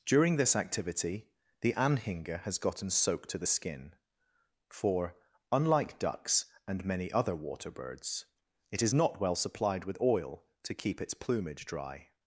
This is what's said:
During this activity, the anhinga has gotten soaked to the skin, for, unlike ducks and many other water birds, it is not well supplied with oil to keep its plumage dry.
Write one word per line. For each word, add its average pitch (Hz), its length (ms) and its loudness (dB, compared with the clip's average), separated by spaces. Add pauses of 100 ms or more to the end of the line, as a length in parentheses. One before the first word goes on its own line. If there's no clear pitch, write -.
During 160 300 6
this 139 200 4
activity, 92 720 -2 (320)
the 117 120 4
anhinga 95 680 0
has 98 160 -4
gotten 95 320 -2
soaked - 400 0
to - 80 -4
the 85 100 -4
skin, 73 500 -4 (760)
for, 90 460 0 (360)
unlike 151 480 2
ducks - 460 -2 (220)
and 95 180 -4
many 92 260 -2
other 104 240 2
water 73 340 -8
birds, 64 560 -10 (460)
it 107 100 -2
is 117 140 4
not 151 260 2
well 92 160 2
supplied 95 500 0
with 95 160 -6
oil 95 420 2 (200)
to - 100 -8
keep - 280 -2
its - 120 -6
plumage 90 520 -2
dry. 69 440 -8 (160)